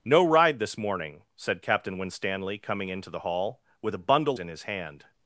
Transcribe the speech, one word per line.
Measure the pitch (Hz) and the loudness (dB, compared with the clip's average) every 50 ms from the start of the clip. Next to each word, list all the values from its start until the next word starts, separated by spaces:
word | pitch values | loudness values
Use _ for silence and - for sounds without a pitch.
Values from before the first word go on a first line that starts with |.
| _ | _
"No | 113 143 175 185 | 6 6 6 6
ride | 165 156 160 170 165 147 | 8 6 8 6 6 4
this | 117 107 - - - | 0 -4 -4 -4 -4
morning," | 107 104 98 90 80 76 73 78 _ _ _ | -2 -2 -2 -2 -4 -8 -10 -16 _ _ _
said | - - - 98 90 | -8 -4 -4 -4 -2
Captain | - - 110 104 - 101 95 92 | 0 0 0 0 0 -4 -6 -6
Winstanley, | 95 92 - - - 98 95 98 95 95 104 | -6 -8 -6 -6 -4 -4 -4 -4 -4 -6 -8
coming | 101 - - 104 98 98 92 | -8 -6 -6 -4 -4 -4 -6
into | 92 95 92 85 | -6 -8 -10 -10
the | 80 82 | -12 -6
hall, | - 92 87 90 95 110 127 _ _ _ _ _ - | -6 -4 -2 -2 -4 -4 -6 _ _ _ _ _ -6
with | 107 101 | -6 -6
a | 95 | -4
bundle | 85 - 135 151 156 147 135 120 | 2 4 4 4 4 0 -2 -4
in | 87 85 | -6 -10
his | 80 - | -12 -12
hand. | - - 104 95 85 78 71 69 - _ _ _ _ | -10 -10 -8 -8 -8 -12 -14 -18 -20 _ _ _ _